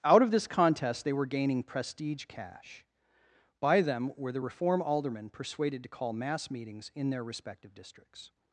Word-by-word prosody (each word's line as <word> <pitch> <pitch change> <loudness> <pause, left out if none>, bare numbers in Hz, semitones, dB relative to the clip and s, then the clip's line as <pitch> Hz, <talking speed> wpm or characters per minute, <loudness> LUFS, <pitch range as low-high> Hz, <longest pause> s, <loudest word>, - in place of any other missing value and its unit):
Out 210 - +10
of 255 -4 +5
this 225 -3 +3
contest 150 -9 +3
they 145 - +1
were 140 0 +1
gaining 135 -1 0
prestige 140 +3 -6
cash. - - -15 0.7
By 200 - +6
them 135 -5 -1
were 130 -3 -5
the 135 +1 -4
reform 175 +8 0
aldermen 140 -9 -2
persuaded 140 +1 -4
to 120 - -14
call 120 -3 -5
mass 145 +8 -4
meetings 110 -5 -11
in 140 -2 -2
their 125 -3 -4
respective 115 0 -11
districts. - - -18
135 Hz, 170 wpm, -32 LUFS, 125-150 Hz, 0.7 s, Out